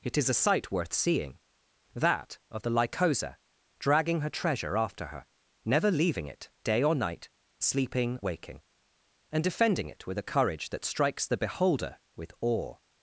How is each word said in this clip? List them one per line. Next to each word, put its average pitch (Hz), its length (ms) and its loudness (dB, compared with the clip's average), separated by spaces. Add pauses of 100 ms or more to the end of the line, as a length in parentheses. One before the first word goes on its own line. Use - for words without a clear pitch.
It - 140 -2
is 131 120 2
a 127 40 2
sight 185 380 2
worth 87 220 -2
seeing, 87 440 0 (560)
that 127 460 -2 (100)
of 110 140 -6
the 120 80 -2
Lycosa 120 680 2 (440)
dragging 156 420 2
her 147 80 -2
treasure 110 480 -2
after 104 300 -2
her, 71 180 -12 (400)
never 160 260 4
leaving 143 340 0
it, - 240 -14 (140)
day 113 180 2
or 156 140 2
night, 87 320 -4 (320)
sleeping 127 600 0
waking, 80 400 -6 (680)
and 156 140 0
defending 175 440 2
it - 160 -14
with 92 140 -4
a - 120 -8
courage 104 400 0
that - 140 -6
strikes - 420 -2
the 117 100 0
beholder 113 600 0 (180)
with 85 240 -10
awe. 95 340 -2 (280)